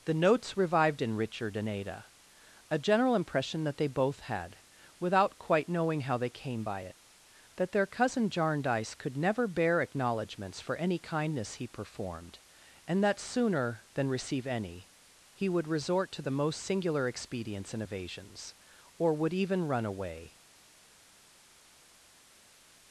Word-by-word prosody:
The 160 Hz, -, +2 dB
notes 195 Hz, +8 st, +5 dB
revived 160 Hz, -6 st, +4 dB
in 115 Hz, -4 st, -1 dB
Richard 110 Hz, 0 st, -3 dB
and 110 Hz, 0 st, -2 dB
Ada 100 Hz, -2 st, -7 dB, 0.6 s
a 155 Hz, -, +2 dB
general 215 Hz, -, +5 dB
impression 160 Hz, -, 0 dB
that 145 Hz, -, -2 dB
they 150 Hz, -2 st, +1 dB
both 135 Hz, +1 st, 0 dB
had, -, -, -6 dB, 0.4 s
without 190 Hz, +2 st, +4 dB
quite 165 Hz, -2 st, +2 dB
knowing 165 Hz, -3 st, +1 dB
how 125 Hz, -2 st, 0 dB
they 125 Hz, 0 st, -1 dB
came 120 Hz, -4 st, -6 dB
by 100 Hz, -3 st, -5 dB
it, 90 Hz, -1 st, -12 dB, 0.6 s
that 185 Hz, 0 st, -1 dB
their 200 Hz, -2 st, +4 dB
cousin 245 Hz, 0 st, +2 dB
Jarndyce 145 Hz, -10 st, +1 dB
could 130 Hz, -, -7 dB
never 210 Hz, -, +2 dB
bear 170 Hz, -2 st, +3 dB
acknowledgments 110 Hz, -7 st, -3 dB
for -, -, -3 dB
any 175 Hz, +1 st, 0 dB
kindness 155 Hz, -10 st, -3 dB
he 125 Hz, -, -7 dB
performed 90 Hz, -6 st, -10 dB, 0.5 s
and 185 Hz, +5 st, +2 dB
that 205 Hz, -1 st, +4 dB
sooner 140 Hz, -, 0 dB
than 140 Hz, -1 st, +1 dB
receive 130 Hz, +1 st, -2 dB
any 95 Hz, -8 st, -5 dB, 0.4 s
he 195 Hz, -, -1 dB
would 170 Hz, -3 st, +1 dB
resort 180 Hz, +4 st, 0 dB
to -, -, -7 dB
the 140 Hz, -, -3 dB
most 145 Hz, +3 st, 0 dB
singular 170 Hz, -9 st, +1 dB
expedients 110 Hz, -5 st, -7 dB
and 110 Hz, -2 st, -4 dB
evasions 95 Hz, -4 st, -9 dB, 0.4 s
or 165 Hz, -1 st, +4 dB
would 160 Hz, +2 st, 0 dB
even 190 Hz, -1 st, +1 dB
run 125 Hz, -7 st, 0 dB
away. 90 Hz, -5 st, -7 dB
145 Hz, 145 wpm, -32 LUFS, 110-175 Hz, 0.6 s, notes